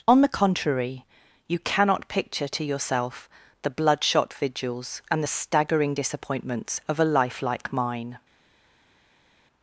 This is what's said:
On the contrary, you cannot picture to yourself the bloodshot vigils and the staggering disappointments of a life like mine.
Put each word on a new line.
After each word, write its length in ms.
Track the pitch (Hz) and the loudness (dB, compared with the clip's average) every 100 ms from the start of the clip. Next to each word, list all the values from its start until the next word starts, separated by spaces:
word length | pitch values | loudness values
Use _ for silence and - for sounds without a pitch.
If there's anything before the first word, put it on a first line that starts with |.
| - | 8
On 140 | 262 | 6
the 60 | 277 | 6
contrary, 760 | - 196 180 156 131 123 131 _ _ _ _ _ | 4 0 2 0 -2 -2 -8 _ _ _ _ _
you 120 | 170 | -4
cannot 480 | - 196 202 190 - | -2 2 2 0 -2
picture 400 | - - - 143 | -4 -4 -6 -6
to 160 | - | -4
yourself 680 | 151 139 - 127 123 - - - - _ | -4 -4 -2 -2 -2 -8 -20 -20 -20 _
the 80 | 143 | -8
bloodshot 640 | 131 156 147 - 160 - | 0 2 2 2 2 0
vigils 680 | - 139 - 127 120 123 - _ | -4 -6 -4 -6 -6 -10 -14 _
and 120 | 156 | -2
the 40 | 151 | -2
staggering 680 | - - 156 151 156 143 | -4 2 2 4 2 2
disappointments 880 | 143 135 - - 135 131 117 - - - | 0 -4 -6 -6 -6 -4 -6 -6 -8 -4
of 120 | 156 | 0
a 40 | |
life 380 | 160 143 127 - | 2 4 2 -2
like 300 | 131 123 - | -4 -4 -4
mine. 480 | 135 123 120 120 120 _ _ _ _ _ _ _ _ _ _ _ _ _ _ | -2 -2 -4 -8 -14 _ _ _ _ _ _ _ _ _ _ _ _ _ _